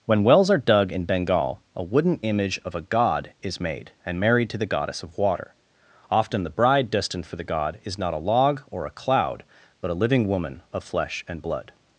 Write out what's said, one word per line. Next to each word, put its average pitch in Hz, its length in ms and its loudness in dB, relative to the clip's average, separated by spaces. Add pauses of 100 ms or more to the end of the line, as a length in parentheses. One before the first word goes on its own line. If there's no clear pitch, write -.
When 107 160 4
wells 170 260 6
are 202 80 6
dug 104 340 4
in 87 140 -4
Bengal, 87 580 0 (140)
a - 80 -6
wooden 139 380 0
image 101 420 -2
of 87 120 -8
a 85 80 -6
god 87 580 -2
is 95 180 -8
made 80 340 -8 (120)
and 90 140 -4
married 117 300 2
to - 80 -8
the 104 80 -2
goddess 76 380 -4
of 80 140 -14
water. 98 380 -2 (560)
Often 107 320 0
the 82 60 -4
bride 123 420 2
destined 92 340 -2
for - 120 -10
the 85 80 -10
god 80 400 -4
is 95 120 -8
not 90 160 -4
a 78 40 -4
log 127 520 2
or 87 160 -6
a 73 60 -8
cloud, 82 520 -2 (360)
but 90 100 -6
a 85 40 -2
living 113 340 2
woman 87 340 -2 (120)
of 92 100 -6
flesh - 460 -4
and 82 120 -10
blood. 78 300 -6 (280)